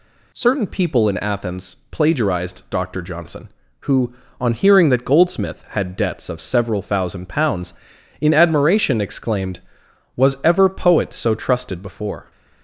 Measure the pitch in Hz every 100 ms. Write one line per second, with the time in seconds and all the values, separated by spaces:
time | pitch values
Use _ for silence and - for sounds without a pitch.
0 | _ _ _ - 247 277 208 - 175 127
1 | 107 95 104 101 95 90 - - _ -
2 | 156 147 101 87 90 - _ 95 90 95
3 | 90 85 80 - - _ _ _ - 135
4 | 120 - _ _ 123 117 190 196 160 123
5 | - 151 180 - 82 - - 107 92 92
6 | 98 - - 82 - 123 117 104 - 98
7 | 90 90 90 - 156 95 90 - - -
8 | _ _ 151 151 170 156 147 208 - 117
9 | 101 - - 101 95 92 - _ _ _
10 | _ - 135 135 160 175 190 190 175 160
11 | 92 - 117 110 - 123 - 90 95 -
12 | 107 82 - _ _ _